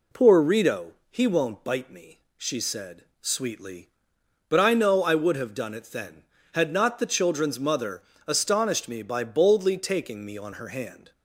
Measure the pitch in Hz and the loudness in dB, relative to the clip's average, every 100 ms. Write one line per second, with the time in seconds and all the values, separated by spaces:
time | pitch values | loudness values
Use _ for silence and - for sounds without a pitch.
0 | _ - 247 180 147 214 165 98 85 _ | _ 6 8 8 6 4 2 0 -8 _
1 | _ - 247 170 127 101 - 131 127 90 | _ -2 0 2 -2 -6 -6 -6 -6 -20
2 | 80 - _ _ - 123 - 110 95 85 | -20 -20 _ _ -8 -6 -6 -8 -12 -18
3 | _ _ - - 127 107 98 87 82 _ | _ _ -6 -4 -6 -8 -14 -16 -20 _
4 | _ _ _ _ _ 160 208 233 208 190 | _ _ _ _ _ 2 4 4 4 2
5 | 175 160 165 139 120 104 110 113 - 123 | 2 2 2 0 -4 -8 -10 -10 -12 -12
6 | 95 78 _ _ _ 165 160 175 233 240 | -12 -16 _ _ _ -2 -2 0 0 -2
7 | 240 - 180 147 151 120 139 147 110 92 | -4 0 0 0 -4 -2 -2 -2 -4 -10
8 | _ _ - 147 - 208 220 165 - 117 | _ _ -4 -2 0 0 0 -2 -4 -12
9 | 104 120 117 123 175 214 185 185 190 190 | -6 -4 -2 4 6 6 2 -2 -4 -4
10 | - 107 104 104 101 98 113 131 107 - | -4 -12 -12 -12 -12 -12 -12 -10 -10 -14
11 | - _ | -20 _